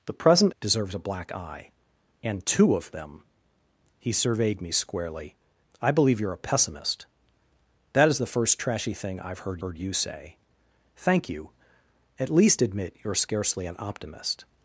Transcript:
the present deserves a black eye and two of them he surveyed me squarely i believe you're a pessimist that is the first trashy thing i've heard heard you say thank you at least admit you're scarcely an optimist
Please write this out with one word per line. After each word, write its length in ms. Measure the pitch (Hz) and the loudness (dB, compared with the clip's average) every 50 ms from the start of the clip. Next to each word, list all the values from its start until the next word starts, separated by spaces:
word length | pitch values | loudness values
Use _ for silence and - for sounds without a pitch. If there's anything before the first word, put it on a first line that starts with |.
| _ | _
the 60 | - 143 | -10 -10
present 420 | _ - 160 175 175 208 185 - _ | _ 6 6 8 8 6 2 2 _
deserves 360 | - 104 - 113 104 92 90 | -2 0 0 0 0 -4 -6
a 100 | 90 - | -8 -6
black 260 | 98 95 92 87 - | -6 -6 -6 -8 -8
eye 400 | - 95 87 80 73 71 - - _ _ _ _ _ _ _ _ _ _ | -10 -10 -10 -10 -12 -14 -16 -20 _ _ _ _ _ _ _ _ _ _
and 240 | - 113 101 95 - | -6 -4 -4 -4 -4
two 300 | - - - 208 185 107 | -2 4 6 6 6 6
of 160 | 87 - - | 2 0 -6
them 320 | - 82 76 76 73 78 _ _ _ _ _ _ _ _ _ _ _ _ _ _ _ _ | -12 -12 -12 -12 -16 -20 _ _ _ _ _ _ _ _ _ _ _ _ _ _ _ _
he 100 | _ 123 | _ -2
surveyed 500 | 107 - - 123 117 110 117 107 104 92 | -2 0 2 2 2 2 2 2 0 -2
me 120 | 90 82 - | -4 -2 -2
squarely 640 | - - - - 92 85 82 78 80 78 73 _ _ _ _ _ _ _ _ _ _ | -4 -4 -4 -6 -6 -6 -6 -8 -10 -12 -12 _ _ _ _ _ _ _ _ _ _
i 120 | - 127 147 | 0 2 4
believe 260 | 160 147 135 123 104 | 6 4 4 4 2
you're 160 | 107 95 90 | 0 -4 -4
a 120 | - - | -8 -4
pessimist 580 | - 135 131 - - 78 73 - - - - - _ _ _ _ _ _ _ _ _ _ _ _ _ _ _ _ _ - | -2 0 0 0 -2 -4 -8 -6 -6 -6 -6 -12 _ _ _ _ _ _ _ _ _ _ _ _ _ _ _ _ _ 4
that 160 | 131 147 160 | 4 4 4
is 80 | 139 | 4
the 100 | 131 123 | 0 -2
first 320 | - - 120 117 - - - | -2 0 0 2 2 0 0
trashy 340 | - 131 117 104 - 113 98 | -2 -4 -4 -2 -4 -6 -6
thing 280 | - - 98 92 92 | -6 -6 -8 -8 -8
i've 260 | 90 92 92 - - | -8 -10 -10 -8 -6
heard 140 | 98 95 85 87 | -8 -6 -6 -6
heard 140 | 92 85 | -8 -6
you 160 | 78 90 95 92 | -6 -6 -4 -4
say 460 | - - - 80 73 71 78 - _ _ _ _ _ _ _ _ _ _ _ _ | -4 -4 -6 -8 -12 -14 -18 -20 _ _ _ _ _ _ _ _ _ _ _ _
thank 320 | - - 180 185 175 139 - | -2 2 2 2 2 0 -2
you 220 | 80 76 78 - _ _ _ _ _ _ _ _ _ _ _ _ _ - | -8 -8 -10 -14 _ _ _ _ _ _ _ _ _ _ _ _ _ -6
at 100 | 131 - | -4 2
least 320 | 156 165 208 214 - - | 6 6 6 6 6 4
admit 380 | 127 104 95 101 95 85 _ _ | 2 0 0 -4 -6 -6 _ _
you're 140 | _ 110 110 | _ -4 -2
scarcely 500 | - - - 107 107 101 - - 98 90 | -2 -2 -2 -2 -2 -2 -2 -2 -4 -6
an 120 | 85 87 - | -6 -8 -8
optimist 640 | 107 104 101 - - 78 - - - - - - - _ _ _ | -8 -10 -8 -10 -12 -14 -14 -10 -8 -8 -8 -8 -10 _ _ _